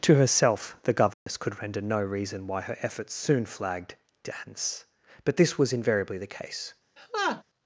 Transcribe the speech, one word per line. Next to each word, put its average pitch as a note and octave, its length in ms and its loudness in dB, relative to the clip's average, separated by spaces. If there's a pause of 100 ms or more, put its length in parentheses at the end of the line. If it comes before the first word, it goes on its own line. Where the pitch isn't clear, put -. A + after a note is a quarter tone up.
To D#3+ 140 8
herself B2+ 680 4
the B2 100 2
governess - 440 2
could - 240 -6
render G#2 200 -6
no G#2 200 0
reason G2 460 -4
why F#2+ 140 -4
her A#2 200 -8
efforts - 320 -6
soon B2+ 320 0
flagged; F2+ 500 -8 (280)
dance - 640 -10 (400)
but C#3+ 120 0
this - 220 4
was B2+ 140 2
invariably G#2+ 460 0
the G2 80 -8
case. - 480 -12 (920)